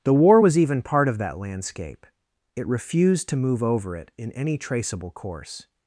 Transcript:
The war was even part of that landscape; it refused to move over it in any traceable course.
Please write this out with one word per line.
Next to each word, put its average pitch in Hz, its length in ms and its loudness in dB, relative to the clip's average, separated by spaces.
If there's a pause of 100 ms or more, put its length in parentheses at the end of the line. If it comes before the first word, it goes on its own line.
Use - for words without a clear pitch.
The 135 100 4
war 185 280 8
was 180 180 6
even 143 240 2
part 143 260 0
of 117 100 -2
that 90 200 -6
landscape; 95 680 -12 (500)
it 123 120 -6
refused 170 640 0
to 143 80 -2
move 127 260 0
over 107 320 -2
it 82 220 -14
in 113 160 -10
any 147 240 -4
traceable 107 540 -8
course. - 580 -14 (180)